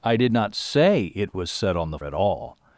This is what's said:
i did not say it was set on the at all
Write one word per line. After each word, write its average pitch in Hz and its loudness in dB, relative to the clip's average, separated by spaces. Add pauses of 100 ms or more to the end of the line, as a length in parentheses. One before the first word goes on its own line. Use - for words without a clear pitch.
i 113 2
did 117 4
not 110 0
say 147 2
it 101 -4
was 87 -4
set 95 0
on 82 -2
the 76 -8
at 71 -8
all 95 -2 (200)